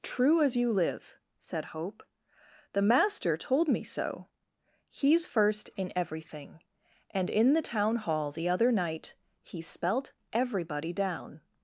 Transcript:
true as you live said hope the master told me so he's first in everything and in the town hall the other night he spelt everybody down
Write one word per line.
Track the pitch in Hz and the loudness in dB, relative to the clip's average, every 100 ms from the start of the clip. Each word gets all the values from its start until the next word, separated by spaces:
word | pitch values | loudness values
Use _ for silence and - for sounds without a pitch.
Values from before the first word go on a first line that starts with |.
true | - - 262 330 | -8 0 4 4
as | 294 240 | 2 2
you | 240 | 0
live | 202 160 123 - - _ _ | 2 0 -2 -14 -20 _ _
said | - 165 | -6 -6
hope | 147 160 175 - - _ _ _ - - _ | -6 -6 -6 -8 -20 _ _ _ -20 -20 _
the | 202 | 2
master | 202 247 403 - 180 151 | 4 4 2 0 -2 -2
told | - 277 320 | 0 2 2
me | 185 | 0
so | - - 71 - 180 _ _ _ _ _ _ | 0 -4 -4 -6 -12 _ _ _ _ _ _
he's | - 277 330 - | 0 2 4 2
first | 233 208 208 - - | 2 2 0 -8 -6
in | 180 180 | -4 -2
everything | 170 160 - 151 143 160 _ _ _ _ _ | -4 -6 -10 -14 -14 -20 _ _ _ _ _
and | 196 185 | -4 0
in | - 240 | 4 4
the | 311 | 4
town | 320 226 214 233 | 0 0 0 0
hall | 208 156 147 | 0 -2 -2
the | 143 170 | -2 -2
other | 180 240 | 2 4
night | 220 170 160 - - _ _ | 2 0 -4 -10 -14 _ _
he | - 165 | -10 -8
spelt | 160 - 175 233 277 _ _ | -6 -2 0 0 -4 _ _
everybody | 226 254 214 165 147 165 | -2 0 -2 -2 -4 -4
down | 175 196 156 123 160 _ _ | -2 -2 -4 -10 -16 _ _